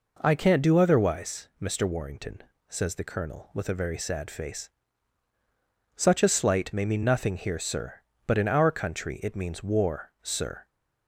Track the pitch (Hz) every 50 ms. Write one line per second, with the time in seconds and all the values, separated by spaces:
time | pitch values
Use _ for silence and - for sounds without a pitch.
0 | _ _ _ _ - 151 156 - - 190 185 139 139 160 160 170 180 175 160 120
1 | 104 90 76 85 85 - - - - _ _ _ 101 92 - - 107 95 85 82
2 | 73 71 71 - - 55 50 - - _ _ _ _ _ - - 101 87 - -
3 | - - - 98 87 76 62 - - _ _ 101 95 - 95 90 90 85 82 78
4 | - - 87 76 73 - - - 80 71 - - - - _ _ _ _ _ _
5 | _ _ _ _ _ _ _ _ _ _ _ _ _ _ _ _ _ _ _ -
6 | - 180 180 - - 196 - - - 107 95 95 92 - - 101 101 104 110 107
7 | 104 123 127 120 - 110 92 92 - 104 85 82 - - - 73 57 - - -
8 | _ _ _ _ _ - 113 107 101 107 110 147 160 160 - - - 90 78 -
9 | - 82 - - - 104 - 98 92 87 80 - - 98 107 110 101 87 76 -
10 | - _ _ _ _ - - - - 58 50 - - _ _ _ _ _ _ _
11 | _